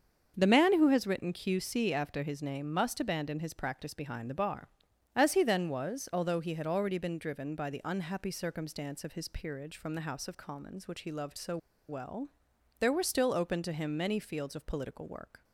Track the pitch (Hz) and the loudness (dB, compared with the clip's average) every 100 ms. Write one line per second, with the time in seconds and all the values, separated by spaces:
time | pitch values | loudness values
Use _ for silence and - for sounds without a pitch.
0 | _ _ _ - 190 247 359 370 302 269 | _ _ _ 2 8 10 10 8 8 6
1 | 196 190 175 180 196 185 - 240 220 143 | 4 -2 -2 -2 0 0 0 0 2 2
2 | 147 143 147 143 147 139 147 165 240 - | 0 -2 -4 -4 -4 -4 -2 0 0 0
3 | 240 165 147 151 165 - 135 131 151 - | -2 0 -2 -4 -6 -4 -4 -4 -8 -8
4 | 135 117 117 147 202 - - _ _ _ | -6 -6 -6 -2 -2 -2 -12 _ _ _
5 | _ - 294 392 269 185 170 131 147 262 | _ 4 6 6 4 4 2 0 -2 -4
6 | - 180 175 170 165 160 156 180 202 185 | -2 0 2 0 -2 -2 0 2 2 0
7 | 175 165 160 139 139 151 143 139 - 190 | -2 -4 -4 -4 -6 -4 -4 -4 -4 -2
8 | 160 190 190 - 175 165 156 - 143 143 | -2 -4 -4 -4 -4 -4 -8 -6 -8 -6
9 | 160 - 160 - 160 135 151 - 156 160 | -8 -8 -8 -8 -6 -8 -10 -10 -6 -6
10 | 156 123 - 160 - 143 143 190 - 175 | -6 -6 -8 -10 -10 -10 -10 -12 -10 -8
11 | 170 151 143 - - 170 _ _ - 143 | -6 -6 -6 -8 -6 -6 _ _ -10 -8
12 | 127 214 285 _ _ _ _ _ 226 302 | -8 -8 -8 _ _ _ _ _ 2 4
13 | - - 254 175 175 175 170 156 151 151 | 2 2 4 2 2 -2 -2 -2 -2 0
14 | 185 214 - 156 143 160 - 151 127 - | 0 0 -2 -6 -6 -6 -6 -4 -6 -8
15 | - - - - _ | -12 -12 -14 -20 _